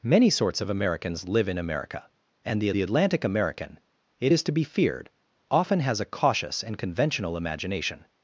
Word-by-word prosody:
Many 200 - +7
sorts - - +2
of 105 - -4
Americans 90 -3 -2
live 110 +2 +2
in 90 -2 -3
America; 80 -5 -6 0.4
and 110 -2 -2
the 105 -1 +1
the 100 -1 0
Atlantic 170 - +2
American, 100 +1 -2 0.4
it 130 - +2
is 165 +1 +5
to - - -2
be 160 +1 +1
feared, - - -1 0.4
often 180 +6 +3
has 130 -7 0
a 105 - -5
cautious - - +1
and 110 -1 -7
conventional 100 - -1
imagination. 85 -3 -4
105 Hz, 175 wpm, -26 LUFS, 90-150 Hz, 0.4 s, Many